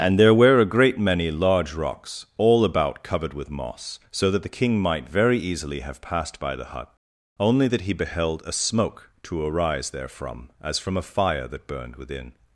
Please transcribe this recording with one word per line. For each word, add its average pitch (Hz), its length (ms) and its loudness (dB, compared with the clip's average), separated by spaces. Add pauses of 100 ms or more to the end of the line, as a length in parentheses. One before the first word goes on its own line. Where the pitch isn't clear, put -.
And 95 180 4
there 110 140 10
were 123 260 8
a 110 60 4
great 120 320 2
many 90 320 0
large 85 440 0
rocks - 520 -8 (120)
all 113 280 6
about 80 380 -2
covered 80 320 -6
with 71 160 -10
moss, 65 480 -10 (100)
so 95 220 0
that 98 100 0
the - 80 -10
King 120 300 0
might 80 280 0
very 110 300 2
easily 78 440 -6
have 67 200 -12
passed - 380 -6
by 69 160 -6
the 64 100 -10
hut 62 260 -14 (480)
only 123 280 4
that 117 140 0
he 98 120 -4
beheld 82 520 -4
a 80 60 -8
smoke - 600 -4 (120)
to 78 220 -6
arise 78 460 -2
therefrom 64 580 -12 (140)
as 76 160 -6
from 95 180 -4
a 90 40 -2
fire 80 460 -2
that - 200 -12
burned 60 300 -12
within. 65 360 -12 (220)